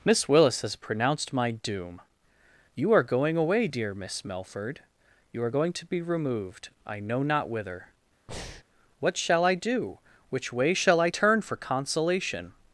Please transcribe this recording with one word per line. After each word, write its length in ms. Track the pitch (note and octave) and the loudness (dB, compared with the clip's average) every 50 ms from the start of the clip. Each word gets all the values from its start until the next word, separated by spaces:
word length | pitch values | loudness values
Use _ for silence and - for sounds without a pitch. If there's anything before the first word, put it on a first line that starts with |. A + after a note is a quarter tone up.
| _ | _
Miss 240 | G3 A3+ - - | 4 2 2 4
Willis 360 | - C#3 D#3+ D#3+ B2+ - - - | 6 6 8 8 6 4 0 -6
has 120 | G#2+ - | -6 -8
pronounced 560 | - - - A2+ G#2+ A#2+ C3+ D#3 - - - | -10 -6 -6 -2 0 2 2 0 0 -4 -4
my 200 | - B2+ A#2+ A#2+ | -2 0 0 0
doom 480 | A2+ A2 - - G#2 F#2+ F2 F2 F2 F#2 - _ _ _ _ _ _ _ _ _ _ _ _ _ _ | -2 -4 -6 -6 -4 -4 -6 -8 -12 -16 -20 _ _ _ _ _ _ _ _ _ _ _ _ _ _
you 200 | - C#3 G#3 A3+ | -2 2 4 4
are 100 | F#3 C3 | 4 4
going 320 | - B2 B2+ C#3+ D#3 D#3+ | 4 0 0 2 2 2
away, 300 | E3 D#3+ D#3+ G3 A#3 A#3 | 2 2 2 2 2 0
dear 300 | E3+ C3+ B2 A2 G#2 G2 | 0 -2 -4 -4 -4 -4
Miss 300 | G2 F#2 F#2 - - - | -8 -10 -10 -10 -10 -8
Melford! 540 | G#2 F#2 F#2 F#2+ - - G#2 G2+ A#2 D#3 - - _ _ _ _ _ _ _ _ _ | -8 -8 -8 -10 -8 -10 -8 -8 -8 -10 -12 -18 _ _ _ _ _ _ _ _ _
you 100 | - A#2 | -6 -4
are 80 | A#2+ A#2+ | -4 0
going 240 | A#2 C#3 D#3 F3 | 0 0 0 0
to 140 | F3 - E3+ | -2 -6 -6
be 160 | - F#3 F3 | -4 -4 -4
removed, 680 | E3+ F3 E3+ E3 D3+ C3 B2 A2 G2 F#2 G#2+ - - - _ _ _ | -2 0 0 0 0 0 0 -2 -4 -6 -10 -16 -20 -20 _ _ _
I 140 | - G#2+ G#2 | -10 -10 -8
know 240 | G2+ G#2 A#2+ B2+ | -4 -2 -2 0
not 260 | C#3 D3 D3+ D3 F#2 - | 0 2 0 0 0 -2
whither! 360 | A#2 A2 G2+ F#2 F2+ F2+ - - _ _ _ _ _ _ _ - - - - - - - - _ _ _ _ _ _ _ | -4 -6 -6 -6 -10 -12 -14 -20 _ _ _ _ _ _ _ -14 -12 -12 -12 -12 -16 -18 -20 _ _ _ _ _ _ _
what 180 | C3+ F3 F#3+ | -2 -2 -2
shall 280 | - - - F3 E3 F3 | -2 0 2 2 4 4
I 100 | F#3 F#3 | 4 2
do? 420 | F3+ - A3 B3+ A#3+ D#3+ F#2+ - _ _ _ - _ _ _ | 2 -2 -2 -2 -2 -4 -6 -10 _ _ _ -20 _ _ _
which 240 | - C3 - - A#2+ | -6 -6 -6 -4 -2
way 220 | A#2+ C3 D#3 F#3+ | 0 2 2 2
shall 260 | F#3 - G3 F3 E3 | 4 4 4 4 4
I 80 | E3+ | 4
turn 360 | F3 - - G3+ G#3 A3 A3 | 0 0 2 4 4 4 2
for 140 | F#3+ - A#2 | 0 -4 -8
consolation? 1000 | - - - C3 C3 C#3 - - D#3+ D#3+ E3+ F3+ F#3+ - - - F2 F2+ F2 - _ _ _ | -8 -4 -2 -2 -2 -2 -2 -2 0 0 0 0 0 -2 -4 -6 -6 -10 -12 -18 _ _ _